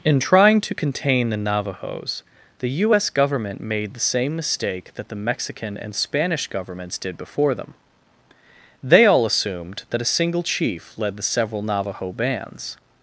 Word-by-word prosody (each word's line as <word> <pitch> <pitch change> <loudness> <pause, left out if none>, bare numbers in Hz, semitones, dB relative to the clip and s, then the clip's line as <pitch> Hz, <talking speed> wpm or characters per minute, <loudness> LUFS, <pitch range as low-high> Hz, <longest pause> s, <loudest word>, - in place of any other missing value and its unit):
In 155 -4 +4
trying 205 +9 +7
to - - -4
contain 135 -4 0
the 110 - -2
Navajos, 105 -2 -4 0.4
the 125 -1 -3
U 210 - +3
S. 205 0 +4
Government 140 -8 0
made 105 -2 -4
the 120 - -15
same 125 +5 +1
mistake 150 - -3
that - - -10
the - - -9
Mexican 105 -1 -4
and 105 - -10
Spanish 155 - 0
Governments 90 -1 -7
did 95 -3 -7
before 145 -2 0
them. - - -11 1.1
They 180 - +8
all 200 - +6
assumed 95 -3 -2
that 120 - -2
a 120 - +2
single 170 +1 +1
chief 90 - -2
led 105 -2 -3
the 105 - -10
several 110 -1 0
Navajo 100 -3 -4
bands. 125 +3 -4
115 Hz, 160 wpm, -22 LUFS, 100-145 Hz, 1.1 s, They